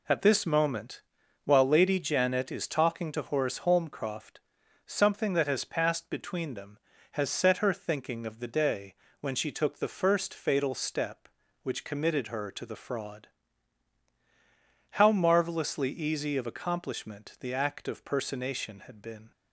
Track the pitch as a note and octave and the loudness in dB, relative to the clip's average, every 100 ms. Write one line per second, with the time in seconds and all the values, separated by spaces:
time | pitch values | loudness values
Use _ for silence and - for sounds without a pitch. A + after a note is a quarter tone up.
0 | - D3 G3+ G#3+ E3 D3+ D3+ A2+ A2+ - | -2 4 4 4 2 2 2 0 -6 -18
1 | _ _ _ _ - C#3 C3+ D3+ F#3 F#3+ | _ _ _ _ 4 6 8 6 4 2
2 | D3+ C#3+ B2+ B2+ C3 B2 - - E3 - | 0 0 2 0 -2 -8 -4 2 0 0
3 | E3 D3 C3 C#3+ C3 - F3 F3+ D#3+ - | -6 -6 -2 -2 -2 -2 2 2 2 -6
4 | A2 G#2+ - - _ _ _ _ - - | -8 -8 -14 -20 _ _ _ _ -14 2
5 | G#3 G3+ G#3 F3 D3 C3+ - - E3 E3 | 2 2 0 0 0 -2 -4 -2 0 -2
6 | _ C#3 - F3+ D#3+ G#2+ G2+ G#2+ _ _ | _ -8 -4 -6 -6 -8 -12 -20 _ _
7 | _ - C#3+ - F#3 F3+ G#3 F3 - D3 | _ -4 -2 2 2 4 2 0 -2 -4
8 | - A#2 A2+ A2 B2 D#3 D3 G#2+ G2 _ | -4 -6 -6 -6 -4 0 0 0 -8 _
9 | _ _ C#3 C3 D3+ - D3+ - C3+ - | _ _ -6 -4 -4 0 -2 0 -6 0
10 | F#3+ G3+ - - - C#3 C3+ B2+ - - | 0 2 -2 -4 0 2 0 -4 -6 -4
11 | G#2+ G#2+ _ _ _ _ C3 B2+ - C#3+ | -4 -6 _ _ _ _ -6 -6 -6 -2
12 | D#3+ D#3 A2 A2+ G#2 - A2+ G#2+ - A#2+ | 0 0 -4 -6 -6 -10 -12 -12 -8 -8
13 | G#2 G#2 - _ _ _ _ _ _ _ | -8 -14 -20 _ _ _ _ _ _ _
14 | _ _ _ _ _ _ _ _ _ - | _ _ _ _ _ _ _ _ _ 4
15 | G#3+ G#3 E3+ E3+ E3 E3 D#3 - C3+ - | 4 6 6 4 4 -2 -4 -2 -4 -2
16 | D3+ D3+ D3 C#3+ A#2+ - - F3 D3 A#2+ | -4 -2 -2 -4 -4 -6 -4 -4 -4 -8
17 | - G#2 - - B2+ B2+ C#3+ - - A2+ | -10 -14 -16 -10 -6 -2 -4 -4 -8 -8
18 | - C#3 - C3 B2+ B2+ - G2 - G#2+ | -2 -2 -2 -6 -4 -6 -8 -12 -16 -14
19 | A2+ G#2+ A2+ _ _ | -12 -12 -16 _ _